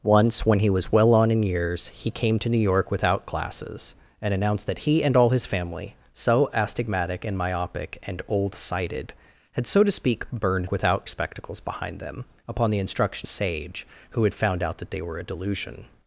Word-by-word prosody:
Once, 110 +2 +6
when 110 -2 +6
he 105 +1 +3
was 95 -2 0
well 110 +2 +6
on 110 0 +6
in 110 -1 +2
years, 85 -3 -2
he - - -5
came 110 -1 0
to 115 - -2
New 120 - +2
York 95 -4 +2
without - - 0
glasses, - - -3 0.3
and 105 -2 -2
announced 105 +1 -1
that - - -4
he 155 +1 +2
and 140 -3 +2
all 120 -1 +7
his 125 -1 +2
family, 90 +2 -6 0.2
so 125 +4 +3
astigmatic 105 -5 -1
and 105 -4 -4
myopic 90 -1 -5
and 90 -2 -7
old 100 -1 -2
sighted, 90 -3 0 0.4
had, 120 - -4
so 200 - +8
to 205 - +2
speak, 125 - +1
burned 95 -6 -1
without - - 0
spectacles - - -5
behind - - -8
them - - -10 0.2
upon 115 -1 0
the 105 - 0
instruction 95 -1 -1
sage 85 -7 0 0.2
who 115 - 0
had 105 - +1
found 95 -5 -1
out 85 -3 -4
that - - -12
they - - -6
were - - -7
a - - -8
delusion. 95 +2 -6
105 Hz, 195 wpm, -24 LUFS, 95-115 Hz, 0.4 s, so